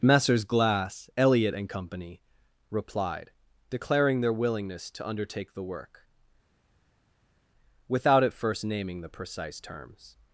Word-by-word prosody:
Messrs 125 -4 +6
Glass, 105 -4 +1
Elliot 125 -5 +5
and 100 0 -6
Company, 90 -2 -10 0.5
replied, - - -4 0.4
declaring 135 0 +2
their 120 -1 +2
willingness 110 -6 -3
to - - -10
undertake 105 -2 -6
the 95 - -9
work, 95 -1 -11 1.8
without 130 +1 +6
at 125 - +1
first 110 -1 -3
naming 100 -5 -4
the 80 - -12
precise - - -10
terms. - - -16
110 Hz, 115 wpm, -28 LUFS, 95-125 Hz, 1.8 s, Messrs